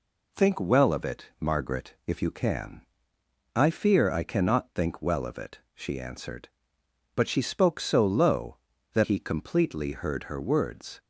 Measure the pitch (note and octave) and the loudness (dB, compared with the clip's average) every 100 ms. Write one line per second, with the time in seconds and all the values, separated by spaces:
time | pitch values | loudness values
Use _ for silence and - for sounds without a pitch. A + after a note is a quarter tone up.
0 | _ _ _ - G3+ - F2 B2+ B2+ D2 | _ _ _ 2 2 2 2 4 4 2
1 | C#2 B1 - _ D2+ D2+ B1+ C2 - _ | -4 -8 -14 _ 0 0 -2 -6 -6 _
2 | - E2+ E2 - A#2+ C2 G#1 G2 _ _ | -6 -2 -2 -2 -2 -2 -6 -14 _ _
3 | _ _ _ _ _ A#2 D3+ - G#3 F#3+ | _ _ _ _ _ 2 2 2 4 4
4 | G2 D#2 E2+ G#2+ F2+ B2 - - E2 - | 4 0 0 0 2 2 0 -2 -2 -2
5 | E2 D#2 B1 A#1+ G#1+ - _ - - C2+ | -2 -2 -4 -8 -14 -16 _ -12 -8 -6
6 | B1+ B1+ - B1 - _ _ _ _ _ | -8 -10 -12 -12 -16 _ _ _ _ _
7 | _ - A2+ - B2 - F3+ - - C3+ | _ -2 0 0 -4 2 2 2 0 2
8 | G2+ G#2 E3 C2+ A#1 - _ _ _ A2 | 4 4 2 0 -4 -16 _ _ _ 0
9 | G#2+ G2 - E2 - E3+ E3 D#2+ C#2+ C#2+ | 2 0 -2 -6 -2 0 0 -2 -6 -4
10 | D#2+ C#2 - C#2+ D#2 D3 C#2 - - - | -4 -4 -6 -8 -2 -2 -2 -8 -18 -18